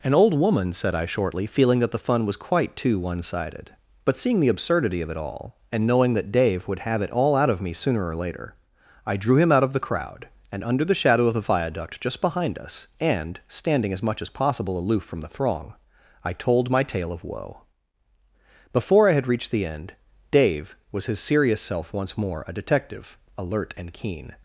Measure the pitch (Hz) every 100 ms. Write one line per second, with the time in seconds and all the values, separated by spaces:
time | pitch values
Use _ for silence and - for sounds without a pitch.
0 | 131 147 220 147 190 143 90 87 101 82
1 | 82 - 95 90 104 - 127 123 117 113
2 | - 120 107 - - 175 131 - 131 101
3 | 90 87 85 87 80 - - - _ _
4 | - 131 247 226 135 107 - 170 117 87
5 | 80 80 73 69 - _ _ 113 113 123
6 | 123 110 98 120 127 92 - 92 113 113
7 | 98 123 143 135 143 95 90 85 139 117
8 | 87 82 87 - - - _ _ _ -
9 | - 101 107 131 170 139 131 135 - 85
10 | 62 50 - _ _ 98 95 131 165 196
11 | 139 117 120 113 101 92 82 85 80 -
12 | 127 - 175 175 160 87 65 - - _
13 | 160 98 80 92 _ - 165 143 104 92
14 | 110 - - - 135 135 101 87 92 110
15 | - 80 - - 131 80 73 - _ _
16 | _ _ 92 90 - 123 127 127 139 101
17 | 85 87 - 52 50 - _ _ _ _
18 | _ _ _ _ _ _ _ 127 - 196
19 | 208 147 123 120 - 113 87 78 82 -
20 | _ _ _ 143 120 76 87 - _ 101
21 | 110 104 - 147 139 107 - 90 80 101
22 | 95 - 101 80 - 90 - 143 - 107
23 | - - _ - 90 104 - - 87 -
24 | 110 82 82 -